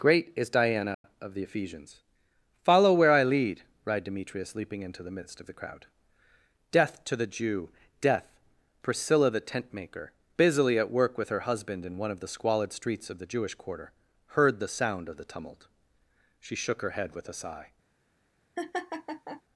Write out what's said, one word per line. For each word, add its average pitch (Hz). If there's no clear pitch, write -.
"Great 165
is 120
Diana 107
of 98
the 98
Ephesians!"" 85
Follow 190
where 165
I 143
lead!" 127
cried 104
Demetrius 95
leaping 104
into 90
the 90
midst -
of -
the -
crowd." -
Death 160
to 127
the 117
Jew! 101
Death!" 131
Priscilla 139
the 110
tent -
maker, 90
busily 139
at 107
work 123
with 107
her 101
husband 104
in 90
one 107
of 95
the 92
squalid 110
streets -
of 92
the 90
Jewish 110
quarter, 80
heard 135
the 101
sound 92
of 76
the 73
tumult; -
she -
shook -
her 98
head 95
with 85
a 85
sigh. 78